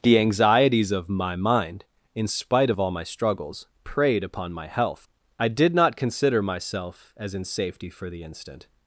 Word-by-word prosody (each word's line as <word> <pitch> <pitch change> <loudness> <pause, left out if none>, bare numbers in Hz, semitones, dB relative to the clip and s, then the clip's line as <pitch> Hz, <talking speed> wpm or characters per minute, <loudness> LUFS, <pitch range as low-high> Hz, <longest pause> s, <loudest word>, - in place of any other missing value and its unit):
The 120 -1 +8
anxieties 110 +1 +4
of 95 -2 -3
my 90 -2 -3
mind, 110 +4 -1 0.3
in 110 -1 -2
spite 125 +4 +2
of 110 -3 0
all 95 -1 0
my 85 -2 -6
struggles, - - -4 0.2
preyed 135 -9 +1
upon 90 -2 -9
my 80 -2 -11
health. - - -3 0.3
I 115 - +2
did 155 +10 +3
not 170 -2 +4
consider 120 -3 0
myself 90 -1 -7
as 100 -3 -9
in 95 -1 -6
safety 90 -1 -6
for 95 0 -12
the 85 -1 -12
instant. 80 -1 -16
100 Hz, 175 wpm, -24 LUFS, 90-115 Hz, 0.3 s, The